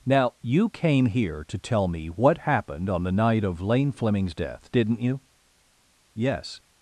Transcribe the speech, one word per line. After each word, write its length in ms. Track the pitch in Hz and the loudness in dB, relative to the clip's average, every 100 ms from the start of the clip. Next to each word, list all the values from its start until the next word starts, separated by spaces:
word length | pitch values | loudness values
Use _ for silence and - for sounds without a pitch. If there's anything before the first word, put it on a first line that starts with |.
Now, 280 | 123 135 123 _ | 2 2 2 _
you 280 | 117 143 220 | 0 2 2
came 400 | - 165 135 123 | 0 2 4 4
here 360 | 113 95 76 78 | 2 -2 -4 -8
to 120 | 95 | -10
tell 300 | - 110 92 | -2 0 0
me 200 | 82 80 | -2 -6
what 320 | 82 131 170 | 2 2 2
happened 500 | - 123 - 71 98 | 0 -2 -2 -6 -2
on 140 | 90 | -2
the 80 | 90 | 0
night 320 | 95 117 113 | 2 2 2
of 180 | 101 85 | 0 -2
Lane 300 | 95 123 143 | 0 0 0
Fleming's 420 | - 113 101 92 | -2 -2 0 -2
death, 380 | - 71 62 - | -4 -8 -8 -2
didn't 300 | 123 110 113 | 0 0 0
you?" 180 | 123 135 _ _ _ _ _ _ _ _ _ | -2 -4 _ _ _ _ _ _ _ _ _
"Yes. 460 | 110 127 104 - - _ _ | -4 -2 -2 -8 -18 _ _